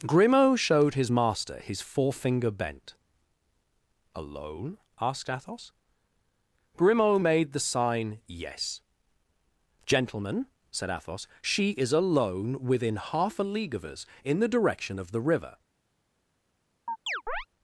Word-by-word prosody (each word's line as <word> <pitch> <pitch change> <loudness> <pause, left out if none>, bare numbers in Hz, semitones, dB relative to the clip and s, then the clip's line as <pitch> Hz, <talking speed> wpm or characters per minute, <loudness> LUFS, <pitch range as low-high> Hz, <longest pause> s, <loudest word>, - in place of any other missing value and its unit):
Grimaud 250 - +7
showed 145 -7 +4
his 130 -3 0
master 120 -5 +1
his 100 -1 -7
forefinger 125 -3 -1
bent. 75 -9 -8 1.2
"Alone?" 75 - -11 0.2
asked 135 +1 -3
Athos. 140 - -9 1.0
Grimaud 210 +2 +5
made 160 -5 +3
the 145 - -2
sign 115 -5 -1
yes. 85 -2 -7 1.1
"Gentlemen," 130 - 0 0.2
said - - -4
Athos, - - -8
"she 200 -1 +1
is 135 - -1
alone 135 - +1
within 125 -3 0
half 170 - -2
a - - +1
league 205 +1 -4
of - - -6
us, - - -11 0.2
in 145 +7 0
the 235 0 +2
direction 205 - 0
of 95 0 -10
the 115 - -2
river." 165 +8 -1
135 Hz, 110 wpm, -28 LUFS, 115-190 Hz, 1.2 s, Grimaud